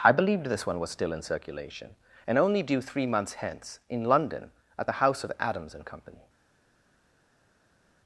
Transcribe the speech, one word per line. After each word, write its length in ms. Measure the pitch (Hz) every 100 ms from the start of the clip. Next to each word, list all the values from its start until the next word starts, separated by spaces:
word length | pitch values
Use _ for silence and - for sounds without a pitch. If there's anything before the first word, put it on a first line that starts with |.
I 80 | 117
believed 340 | 139 190 208
this 200 | 139 104
one 140 | - 87
was 100 | 85
still 240 | - 85
in 80 | 80
circulation, 680 | - 78 - 73 71 - - - _ - -
and 120 | 123
only 240 | 185 208
due 200 | 139 135
three 240 | 120 143 127
months 280 | 107 101
hence, 460 | - 98 78 - - _
in 160 | 120 113
London, 460 | 139 139 69 - _ _ -
at 100 |
the 60 | -
house 340 | - 139 135
of 80 | 107 -
Adams 340 | 117 95 78
and 120 | 73 -
Company." 380 | 78 - 82 - _ _ _ _ _ _ _ _ _ _ _ _ _ _ _ _ _